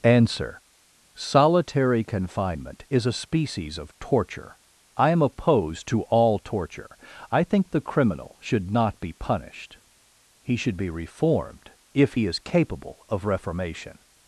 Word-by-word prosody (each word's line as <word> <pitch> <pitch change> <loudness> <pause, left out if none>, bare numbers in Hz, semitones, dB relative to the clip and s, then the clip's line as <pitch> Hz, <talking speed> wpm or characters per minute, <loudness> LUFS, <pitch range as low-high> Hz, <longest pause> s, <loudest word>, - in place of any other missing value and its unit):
Answer. 115 -1 +4 0.5
Solitary 140 -5 +4
confinement 95 - -5
is 130 -3 +2
a 125 - +1
species 130 - -3
of - - -14
torture. - - -2 0.4
I 155 - +6
am 170 -1 +3
opposed 85 - +1
to 110 - +1
all 115 -2 +4
torture. - - -8 0.3
I 160 - +4
think 190 +1 +1
the 160 -4 0
criminal 105 - -1
should 95 -1 -2
not 115 -3 +1
be 85 -5 -9
punished. - - -6 0.6
He 125 - -1
should 110 - -2
be 95 +1 -4
reformed, 80 -1 -2 0.2
if 140 0 +4
he 115 -4 +1
is 85 - -2
capable 170 -3 -2
of 105 -2 -3
reformation. 90 -4 -5
115 Hz, 135 wpm, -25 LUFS, 90-140 Hz, 0.6 s, I